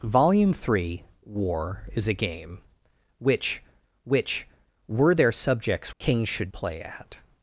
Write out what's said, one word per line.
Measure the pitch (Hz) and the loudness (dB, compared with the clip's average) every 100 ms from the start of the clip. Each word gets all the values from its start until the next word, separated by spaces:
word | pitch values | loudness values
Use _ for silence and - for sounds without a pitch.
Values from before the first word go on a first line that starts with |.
VOLUME | 113 123 156 202 202 | 4 6 6 6 4
three | - - 104 87 85 - _ | 2 0 0 0 -8 -12 _
War | - 104 92 80 82 101 - | -10 -4 -2 -2 -4 -8 -8
is | - 104 | -4 -2
a | |
game, | 101 95 82 82 87 _ _ _ _ _ _ | -2 -4 -6 -14 -18 _ _ _ _ _ _
which | 123 120 - - _ _ _ _ | 0 0 -2 -6 _ _ _ _
which, | - 135 - - - _ _ _ - | 0 0 0 -8 -8 _ _ _ -6
were | 110 151 170 | 2 4 6
their | 123 | 4
subjects | - - 120 113 90 - - | 4 0 0 0 -2 -4 -4
Kings | - 117 110 | 0 0 0
should | - 95 | -4 -6
play | - 92 80 | -6 -8 -8
at. | - - - - _ _ | -14 -16 -18 -20 _ _